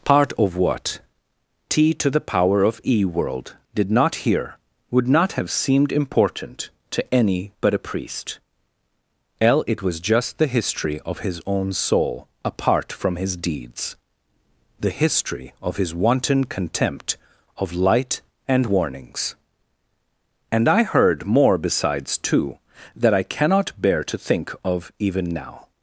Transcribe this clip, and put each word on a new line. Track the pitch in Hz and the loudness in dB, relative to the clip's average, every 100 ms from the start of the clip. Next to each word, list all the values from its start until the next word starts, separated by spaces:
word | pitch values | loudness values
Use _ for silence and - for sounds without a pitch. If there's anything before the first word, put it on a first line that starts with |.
Part | - 143 139 - | 4 4 4 2
of | 101 | 0
what | 87 87 60 - - _ _ _ _ _ _ _ | 2 0 0 -6 -10 _ _ _ _ _ _ _
t | - 156 | 2 2
to | 151 139 | 2 0
the | 143 | -2
power | - 92 90 101 | 0 2 2 4
of | 101 - | 2 0
e | - 113 | 0 2
world | 98 85 71 65 - - _ | 2 0 -2 -4 -10 -20 _
did | 107 98 | -4 2
not | 110 160 | 2 2
hear | - - 87 64 - _ _ _ | 0 0 0 -2 -14 _ _ _
would | 123 123 | 0 4
not | 147 185 | 2 2
have | - 87 | -2 -4
seemed | - - 135 143 | -4 2 2 2
important | 147 143 - 98 - - - - _ _ | 0 0 2 2 0 -12 -12 -14 _ _
to | - - | -6 0
any | 127 107 92 101 _ | 2 2 0 -4 _
but | 104 | 0
a | 98 | 0
priest; | - 87 62 - - - _ _ _ _ _ _ _ _ _ _ | -4 -8 -8 -12 -12 -14 _ _ _ _ _ _ _ _ _ _
l | 113 143 - | 2 2 0
it | 107 | -2
was | 95 82 | -2 -4
just | 85 113 - - | 0 0 0 -2
the | 147 | 0
history | 117 - - 78 76 | 0 -2 -4 -4 -4
of | - 90 | -6 -6
his | 98 85 98 | -6 -6 -4
own | 98 95 | -2 -2
soul, | 95 - 98 73 62 - _ | -4 0 0 0 -4 -14 _
apart | 107 - - 87 - | -10 -2 0 0 -2
from | - 98 | -4 -4
his | 87 95 90 | -2 -6 -4
deeds, | 85 71 60 - - - _ _ _ _ _ _ _ _ | -4 -4 -8 -12 -12 -12 _ _ _ _ _ _ _ _
the | 104 | -4
history | - 156 - - 64 65 _ | 0 0 0 -4 -10 -12 _
of | 92 90 | -6 -2
his | 90 | -4
wanton | 85 104 127 - 135 | 0 2 2 0 0
contempt | 131 - 87 - 110 69 - - _ _ _ - | 0 -4 -6 -2 -2 -2 -10 -10 _ _ _ -6
of | 92 | -4
light | 87 92 117 131 - _ _ - | 0 2 2 0 -10 _ _ -2
and | 131 | 0
warnings. | 113 98 78 67 62 - - - _ _ _ _ _ _ _ _ _ _ _ | 2 0 0 -6 -12 -10 -10 -10 _ _ _ _ _ _ _ _ _ _ _
And | 113 120 | 2 4
I | 190 | 2
heard | 214 143 98 78 82 | 2 4 4 2 2
more | 123 131 90 | 4 4 4
besides | 85 - 76 71 67 - | 0 0 -2 -2 -6 -8
too, | - 143 71 60 _ - - - | 0 0 0 -8 _ -20 -20 0
that | 117 | 2
I | 98 | 2
cannot | 95 - 151 196 190 - | 0 -2 2 2 0 0
bear | 98 82 | 0 0
to | - 107 | -2 -8
think | - 101 80 - | -2 -2 -2 -6
of | 95 90 - _ | -2 -2 -4 _
even | 101 92 87 | -2 0 -2
now." | 82 64 - - _ | -4 -8 -16 -20 _